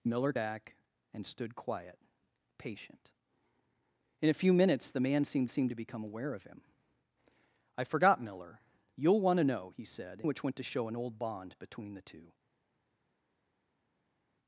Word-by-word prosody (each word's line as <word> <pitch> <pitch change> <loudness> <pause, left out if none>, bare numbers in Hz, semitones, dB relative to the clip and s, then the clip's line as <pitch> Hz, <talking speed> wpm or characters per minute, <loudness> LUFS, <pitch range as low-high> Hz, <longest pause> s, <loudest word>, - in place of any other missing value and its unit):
Miller 125 +5 +1
back 110 -3 -5 0.4
and - - -10
stood - - -8
quiet, - - -8 0.6
patient; - - -13 1.1
in 155 - +6
a - - +3
few 185 +4 +5
minutes 180 0 +4
the 135 - -3
man 140 +3 +3
seemed 135 -3 0
seemed 125 +1 -1
to 120 - -7
become 115 -1 -9
aware 115 +6 -6
of 95 - -16
him. - - -21 1.1
"I - - -2
forgot, - - +5
Miller. 90 -6 -12 0.3
You'll 175 +11 +5
want 180 -2 +4
to 165 - +5
know," 110 -9 -1
he - - -13
said 90 +4 -11
which 145 -1 -2
went 135 -1 -2
to 130 - -7
show 120 -2 -3
an 110 - -6
old 120 -2 -6
bond 95 -6 -7
between 105 -3 -13
the 95 - -14
two. 85 -2 -20
120 Hz, 155 wpm, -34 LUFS, 110-145 Hz, 1.1 s, in